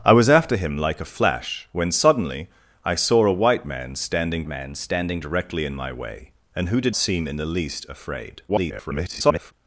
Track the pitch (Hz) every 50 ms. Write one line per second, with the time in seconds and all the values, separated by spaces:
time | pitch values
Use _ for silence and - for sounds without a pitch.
0 | - 104 110 120 113 127 147 160 156 - 123 98 92 76 71 73 76 80 80 -
1 | 82 - - - 113 92 64 60 - - - - - _ - 87 85 90 87 -
2 | - 156 151 123 90 69 65 69 82 - _ _ _ _ _ _ _ 87 90 -
3 | - - 120 117 107 101 92 90 107 120 123 - - 71 67 64 64 65 67 -
4 | - - - 85 82 82 85 82 78 78 73 67 67 67 71 - - - 92 90
5 | 87 87 87 85 73 73 80 90 87 - - 82 76 71 69 69 67 65 64 62
6 | 62 57 53 - - _ _ _ _ _ _ - 90 87 113 131 123 127 107 -
7 | - - 95 85 82 71 76 76 78 80 85 90 80 71 - - - - 71 -
8 | - - 71 64 57 - - - _ - 98 98 92 78 - - - - 71 73
9 | 87 - - - - 143 - - - - _ _ _